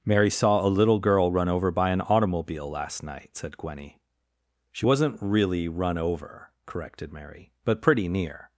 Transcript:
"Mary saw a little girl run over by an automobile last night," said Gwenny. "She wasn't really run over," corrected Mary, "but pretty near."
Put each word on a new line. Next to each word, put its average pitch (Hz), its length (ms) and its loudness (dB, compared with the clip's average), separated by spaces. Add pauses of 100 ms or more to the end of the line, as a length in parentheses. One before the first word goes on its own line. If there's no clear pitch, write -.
"Mary 104 280 4
saw 104 340 2
a - 20 4
little 107 300 4
girl 95 340 2
run 90 160 0
over 90 220 0
by 90 220 0
an 92 100 0
automobile 85 680 0
last 73 340 -8
night," 71 300 -12
said - 240 -12
Gwenny. 73 420 -12 (720)
"She - 160 -2
wasn't 135 360 2
really 98 460 2
run 87 300 -2
over," - 560 -6 (120)
corrected - 460 -10
Mary, 78 400 -18 (140)
"but 110 160 0
pretty 117 260 4
near." 87 400 -4 (100)